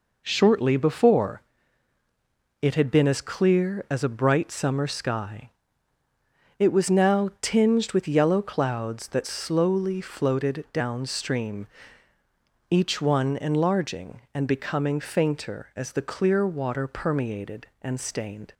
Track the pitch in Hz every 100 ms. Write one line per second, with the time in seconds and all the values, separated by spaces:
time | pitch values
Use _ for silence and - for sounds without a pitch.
0 | _ _ - - 202 226 131 135 156 -
1 | 240 175 104 - _ _ _ _ _ _
2 | _ _ _ _ _ _ 143 156 139 151
3 | 143 135 - - 185 180 180 202 - 135
4 | 135 117 131 139 - - 143 139 143 -
5 | 127 113 104 107 120 _ _ _ _ _
6 | _ _ _ _ _ _ 202 180 185 190
7 | 190 202 196 - - 226 220 226 220 190
8 | 165 147 156 190 202 - 131 120 113 113
9 | - 131 - - - 165 175 190 190 185
10 | - - 139 131 139 139 - 160 123 120
11 | 131 - - 127 110 104 101 - - _
12 | _ _ _ _ _ _ _ 180 180 -
13 | 147 143 131 143 156 151 170 196 151 87
14 | 90 - _ 143 135 135 - 151 143 143
15 | - - 156 147 - 104 - - 127 -
16 | - - 190 196 196 151 131 131 135 -
17 | 170 147 120 104 101 107 - _ 131 127
18 | - - 107 104 107